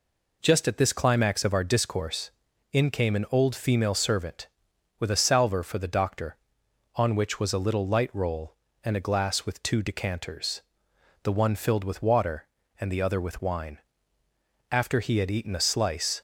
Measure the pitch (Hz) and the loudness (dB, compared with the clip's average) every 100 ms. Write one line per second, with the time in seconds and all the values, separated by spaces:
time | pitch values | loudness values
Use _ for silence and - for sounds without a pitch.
0 | _ _ _ _ - 160 - - 135 - | _ _ _ _ 2 4 2 0 0 2
1 | 127 120 107 - 104 95 90 120 - 95 | 2 4 4 2 0 0 2 0 2 -4
2 | 82 - - _ _ _ _ 139 143 - | -4 -8 -10 _ _ _ _ 0 0 2
3 | 117 104 107 127 131 123 - 120 107 98 | 2 2 2 2 2 0 0 2 2 0
4 | - 104 85 - - _ _ _ _ _ | 0 0 -2 -12 -20 _ _ _ _ _
5 | 107 104 - 127 120 95 85 104 90 98 | -2 0 4 4 4 0 -2 -6 0 0
6 | 95 - 78 - _ _ _ _ _ - | 0 -4 -10 -12 _ _ _ _ _ 0
7 | 117 104 104 - 101 98 98 107 95 110 | 2 2 0 -2 -2 0 0 0 2 0
8 | 127 101 90 80 80 _ _ _ 117 104 | 0 -2 -2 -2 -8 _ _ _ -4 -2
9 | 98 101 98 - - - - 117 101 - | 0 0 0 -2 -6 -8 -2 -2 -2 -4
10 | 101 87 - 82 - - _ _ _ _ | -6 -4 -8 -8 -8 -8 _ _ _ _
11 | _ _ - 101 110 104 - 107 98 90 | _ _ -2 2 2 0 0 0 -2 -2
12 | 107 120 90 78 _ _ _ _ 101 92 | 2 2 2 -6 _ _ _ _ -4 0
13 | 95 95 90 - 92 87 78 73 _ _ | 0 0 -4 -4 -4 -4 -8 -14 _ _
14 | _ _ _ _ _ _ _ 123 120 127 | _ _ _ _ _ _ _ -2 2 0
15 | - 110 98 107 107 90 - - 104 76 | 2 0 2 -2 -4 -2 0 2 0 0
16 | - - | -4 -4